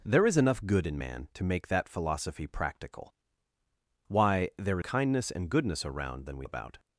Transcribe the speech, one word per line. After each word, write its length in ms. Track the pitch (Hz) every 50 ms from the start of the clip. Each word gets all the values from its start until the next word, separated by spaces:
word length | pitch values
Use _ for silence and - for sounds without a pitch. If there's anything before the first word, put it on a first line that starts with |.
| -
There 220 | 107 110 160 208
is 100 | 233 180
enough 300 | 156 131 131 127 - 107
good 220 | 98 101 95 80
in 120 | 82 73
man 300 | 71 67 64 62 64 69 - _
to 100 | - 92
make 240 | 90 92 87 -
that 220 | - 95 92 - -
philosophy 580 | - 90 82 80 78 73 - - 78 - 78
practical. 640 | 69 - - 82 73 - _ - 65 - - - - _ _ _ _ _ _ _ _ _ _ _ _ _ _ _ _ _ _ _
Why, 440 | _ 101 104 107 104 98 95 92 - _
there 220 | - 101 98 95 90
kindness 520 | 85 - - 131 139 135 135 127 120 -
and 180 | - - 90 82
goodness 380 | 123 151 143 104 78 - -
around 400 | 76 67 71 69 65 64 67 67
than 100 | 69 69
we 100 | 67
about. 380 | 67 - - 60 52 - - - _ _ _